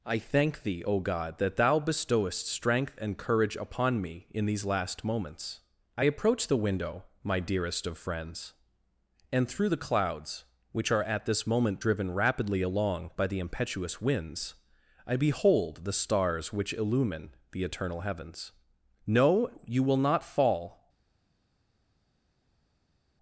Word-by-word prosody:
I 115 -1 0
thank 145 +6 +1
thee, 90 -7 -3
O 100 0 +1
God, 85 -4 -3
that 95 -1 0
thou 125 +7 +6
bestowest 140 - 0
strength 120 +3 +1
and 105 -3 -5
courage 110 -2 +2
upon 125 -3 0
me 85 -1 -9
in 110 -1 -2
these 105 -1 -1
last 95 -1 -2
moments! 110 -3 -5 0.4
I 130 - +2
approach 220 - +3
the 140 - +4
window, 95 -4 -2 0.2
my 95 -2 0
dearest 90 -1 -2
of 85 -2 -5
friends; 85 -1 -7 0.8
and 125 -1 +2
through 205 +11 0
the 165 - +3
clouds, 85 -6 -2 0.3
which 110 - -1
are 105 -2 +4
at 105 -2 -2
this 110 -1 0
moment 115 -4 +2
driven 105 -5 0
rapidly 105 -2 +2
along 90 -2 -1
by 95 - +1
the 95 0 -3
impetuous 90 -2 -4
winds, 85 - -2 0.5
I 125 - +1
behold 150 - +3
the 100 - -3
stars 90 -4 +1
which 100 -1 -2
illumine 110 - -1 0.2
the 95 - -4
eternal 90 -1 -4
heavens. 85 -5 -7 0.6
No, 145 - +4
you 125 +3 +1
will 135 0 +3
not 140 +1 +3
fall 85 0 +1
105 Hz, 140 wpm, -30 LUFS, 90-125 Hz, 0.8 s, thou